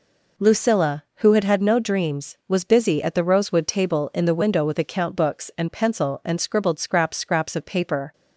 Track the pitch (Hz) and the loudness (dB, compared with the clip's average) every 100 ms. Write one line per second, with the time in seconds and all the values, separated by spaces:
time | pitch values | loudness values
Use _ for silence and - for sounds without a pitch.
0 | _ _ _ _ 202 220 - 208 156 147 | _ _ _ _ 2 4 2 2 2 -2
1 | _ _ 214 214 196 202 202 240 226 196 | _ _ 4 4 2 2 2 0 0 -2
2 | 165 143 - - _ 190 - 233 220 151 | -2 -4 -8 -20 _ -2 2 2 4 0
3 | 165 180 170 190 202 170 165 202 185 156 | 0 -2 2 2 2 -2 0 -2 -2 -2
4 | 147 - 170 165 214 185 151 151 156 - | -2 -2 0 2 0 0 0 -2 -4 -4
5 | 175 185 151 - - - 165 - 226 - | -4 0 -2 -2 -14 -8 -8 -2 -4 -2
6 | 143 139 - 170 - 214 190 156 - 180 | -4 -4 -4 -4 -2 -2 -2 -4 -2 -2
7 | 160 - - 165 160 156 - 185 170 143 | -2 -6 -4 -4 -2 -8 -6 -6 -2 -4
8 | 139 _ _ | -6 _ _